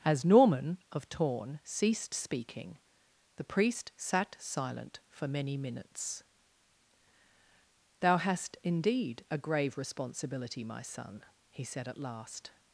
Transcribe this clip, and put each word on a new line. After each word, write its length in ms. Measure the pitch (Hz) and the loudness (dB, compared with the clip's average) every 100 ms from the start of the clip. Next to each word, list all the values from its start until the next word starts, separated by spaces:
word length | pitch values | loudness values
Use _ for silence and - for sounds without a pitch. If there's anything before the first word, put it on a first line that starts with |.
As 220 | 160 147 | 4 4
Norman 540 | 165 220 262 131 139 180 _ | 10 10 10 6 -2 -6 _
of 160 | 147 - | -8 -6
Torn 500 | - 156 120 110 147 | 0 0 0 -6 -10
ceased 500 | - - 208 220 - | -10 0 2 0 -4
speaking, 680 | - - 135 117 - 90 160 _ _ _ _ _ | -8 -4 -6 -6 -12 -12 -16 _ _ _ _ _
the 80 | - | -12
priest 480 | - - 226 240 - | -4 2 2 0 -12
sat 400 | - - 185 202 - | -12 0 0 0 -8
silent 600 | - - 127 120 117 - _ | -8 -4 -4 -4 -10 -16 _
for 200 | - 143 | -8 -4
many 300 | 143 139 139 | -2 -2 -4
minutes. 680 | 135 120 - - - - _ _ _ _ _ _ _ _ _ _ _ _ _ _ _ _ _ _ | -6 -8 -12 -10 -8 -8 _ _ _ _ _ _ _ _ _ _ _ _ _ _ _ _ _ _
"Thou 180 | 180 180 | 4 6
hast 400 | 185 180 - - | 4 -2 -4 -6
indeed 600 | 180 170 180 254 170 117 - | -2 0 2 0 -4 -8 -6
a 80 | 156 | -6
grave 400 | 156 151 143 139 | -2 0 0 -2
responsibility, 880 | 131 - 127 - 135 131 120 - | -8 -6 -6 -6 -8 -6 -8 -8
my 180 | 113 117 | -8 -10
son," 440 | 123 - - 104 - _ _ | -10 -12 -12 -16 -18 _ _
he 160 | - 127 | -12 -8
said 220 | 135 123 | -8 -8
at 100 | - | -8
last. 540 | 135 113 110 - - _ _ | -10 -10 -12 -16 -18 _ _